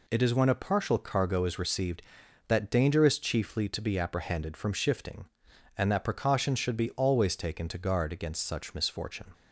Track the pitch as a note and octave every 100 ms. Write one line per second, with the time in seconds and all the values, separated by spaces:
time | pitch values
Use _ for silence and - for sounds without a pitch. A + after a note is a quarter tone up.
0 | _ A#2 B2 A#2+ C3 B2 - G3+ - A#2
1 | - G2 F#2 F#2 F2+ - F2 - F#2 E2
2 | - - - _ - A2 G#2 B2 C#3 D3+
3 | D3+ - - A#2 G#2 - G#2 - G#2+ F#2+
4 | E2+ E2+ - E2+ D#2 D#2 G#2+ G2+ - -
5 | - - F2 _ _ - - - G2+ G2+
6 | - - C#3 C3+ - C3 - A2+ A#2 -
7 | C3 C3 G2 - E2+ D#2+ E2+ F2+ F#2+ F#2
8 | D#2 F2 D#2+ D#2+ - D#2 - D2+ - -
9 | E2 - - - _